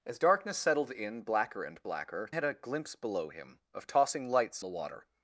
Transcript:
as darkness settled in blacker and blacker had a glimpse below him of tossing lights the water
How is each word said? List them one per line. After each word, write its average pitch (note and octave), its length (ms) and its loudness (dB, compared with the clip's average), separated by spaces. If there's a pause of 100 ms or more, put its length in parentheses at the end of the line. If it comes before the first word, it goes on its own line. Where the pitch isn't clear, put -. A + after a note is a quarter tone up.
as A#2+ 140 -8
darkness G3 400 4
settled D3 320 2
in A2+ 320 -6
blacker G#2+ 420 0
and D#2 200 -10
blacker E2+ 460 -4
had D#3 140 -2
a C#3+ 120 -2
glimpse D3 400 -6
below F#2 340 -2
him C#2+ 300 -16 (120)
of - 140 -10
tossing C#3 420 2
lights B2 360 2
the F#2 60 -8
water E2+ 400 -8 (160)